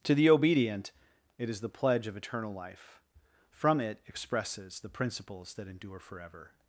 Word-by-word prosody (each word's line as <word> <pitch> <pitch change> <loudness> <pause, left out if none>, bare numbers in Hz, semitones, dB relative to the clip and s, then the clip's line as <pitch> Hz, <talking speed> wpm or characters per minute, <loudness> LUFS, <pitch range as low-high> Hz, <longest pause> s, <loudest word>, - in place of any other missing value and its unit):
To 145 - +4
the 155 +2 +7
obedient 140 -10 +5 0.5
it 120 -1 -5
is 110 -4 -6
the 115 - -6
pledge 120 0 +1
of 110 -2 -8
eternal 110 0 -7
life; 95 +1 -15 0.5
from 155 -1 +3
it 110 -2 -6
expresses 95 -3 -6
the - - -13
principles 100 -7 -7
that 110 -3 -12
endure 95 0 -14
forever. 85 -3 -17
105 Hz, 160 wpm, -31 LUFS, 95-125 Hz, 0.5 s, the